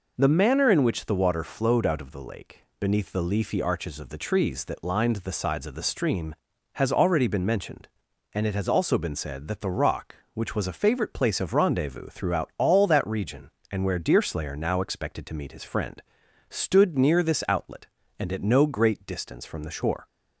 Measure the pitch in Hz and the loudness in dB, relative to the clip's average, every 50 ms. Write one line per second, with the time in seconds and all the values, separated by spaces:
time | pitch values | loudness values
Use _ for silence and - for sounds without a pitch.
0 | _ _ _ - 135 135 151 170 196 226 269 277 277 254 196 156 131 117 - - | _ _ _ 2 4 4 6 6 4 4 4 4 4 4 4 6 4 4 2 0
1 | - - 107 92 92 90 82 82 80 - - - 110 113 120 120 98 87 78 71 | -2 -2 2 2 4 2 2 0 -4 -6 -6 -2 2 2 2 4 2 0 0 -2
2 | 69 67 - 71 67 55 50 50 50 _ - _ _ _ _ _ 101 98 101 107 | -6 -12 -12 -12 -12 -12 -12 -14 -16 _ -20 _ _ _ _ _ 0 2 2 2
3 | 101 - - 92 87 87 98 110 110 - - 95 67 85 92 - - 87 71 69 | 0 -2 -2 -2 0 0 0 0 0 0 -2 -2 0 -2 -2 -4 -6 -10 -8 -10
4 | 73 - - 78 - - 185 190 156 87 65 - - - 80 - - 90 92 104 | -10 -10 -10 -10 -4 0 0 0 0 0 -2 -6 -8 -8 -8 -6 -4 -2 0 0
5 | 117 120 113 98 90 95 92 - - 82 78 76 69 73 65 - - - - - | 2 0 0 -2 -4 -6 -6 -2 -2 -2 -2 -2 -6 -8 -8 -6 -6 -6 -4 -2
6 | 170 165 117 87 80 80 76 _ _ _ _ _ _ _ _ - 139 123 - - | -2 -2 0 -2 -4 -6 -10 _ _ _ _ _ _ _ _ -2 -2 0 2 2
7 | 156 185 185 147 127 104 98 95 90 104 113 101 - - - - - _ _ _ | 2 4 4 2 2 2 2 0 0 0 0 -2 -4 -8 -14 -16 -18 _ _ _
8 | _ _ _ _ _ _ _ 107 110 107 98 104 90 120 - 160 185 - 135 98 | _ _ _ _ _ _ _ -2 -2 0 0 -2 0 2 2 2 2 2 0 0
9 | 82 80 73 - - 76 67 69 71 80 104 - - 95 90 107 143 131 69 62 | 0 -2 -4 -6 -6 -8 -8 -8 -6 -8 -8 -4 -4 -4 0 2 0 0 0 -2
10 | - _ - _ _ _ _ 110 113 - - 107 95 92 85 - - 208 247 - | -8 _ -20 _ _ _ _ -6 -6 -4 -2 -4 -4 -4 -4 2 2 2 2 2
11 | - - _ - 135 117 101 - 98 82 110 143 180 185 120 87 76 71 64 62 | -4 -6 _ 0 0 0 0 0 -4 0 0 0 2 2 0 0 -2 -4 -6 -10
12 | 50 - - - - 87 87 82 78 _ _ - 131 143 180 196 202 180 160 143 | -14 -14 -10 -4 -2 0 0 0 -2 _ _ 0 2 4 4 4 4 4 4 2
13 | - - 110 107 98 - - 65 69 - _ _ _ _ - 92 95 95 92 87 | 2 0 -2 -2 -4 -4 -8 -14 -16 -18 _ _ _ _ -4 -2 0 0 0 0
14 | 82 - 165 202 - - - 85 78 71 71 73 80 82 90 92 95 - - - | 2 4 4 4 2 2 -4 -4 -4 -2 -4 -4 -2 0 0 0 -2 -4 -6 -8
15 | 78 73 _ - 76 - 82 76 71 69 - - - - - 107 85 - - - | -8 -8 _ -10 -10 -8 -8 -6 -6 -8 -12 -14 -14 -4 -2 -2 -2 -2 -8 -14
16 | _ _ _ _ _ _ _ _ _ _ - - - - - 190 208 185 156 135 | _ _ _ _ _ _ _ _ _ _ -10 -10 -6 4 6 6 6 6 4 2
17 | 131 147 165 175 170 160 156 - - - 98 90 - - - - - _ _ _ | 4 4 4 2 2 0 -2 -2 0 0 0 -2 -2 -8 -16 -16 -18 _ _ _
18 | _ _ _ - - 87 95 85 76 104 120 135 151 151 123 101 113 113 107 - | _ _ _ -6 -4 -4 -4 -2 0 4 4 4 4 4 2 2 2 2 2 0
19 | - - 92 - - - 62 60 - - - 78 76 76 - - - 85 - - | -8 -10 -10 -10 -8 -12 -14 -16 -12 -10 -8 -8 -8 -8 -6 -2 -2 -2 -2 -2
20 | - _ _ _ _ _ _ _ | -8 _ _ _ _ _ _ _